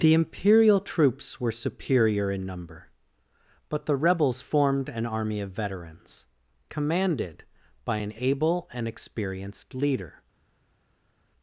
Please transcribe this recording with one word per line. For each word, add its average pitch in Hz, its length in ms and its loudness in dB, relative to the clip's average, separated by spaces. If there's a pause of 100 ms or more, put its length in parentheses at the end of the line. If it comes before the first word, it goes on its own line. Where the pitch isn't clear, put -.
The 160 140 6
Imperial 202 640 4
troops - 580 0
were 120 120 0
superior 110 800 0
in 95 120 -4
number; 90 440 -10 (800)
but 147 160 -4
the 147 100 2
rebels 151 460 2
formed 139 480 0
an 117 160 -4
army 110 340 -2
of 98 120 -6
veterans, 95 760 -8 (440)
commanded 151 720 -2 (420)
by 110 120 -2
an 104 200 -4
able 139 560 0
and 117 160 -4
experienced 98 840 -6
leader. 131 480 -2 (1200)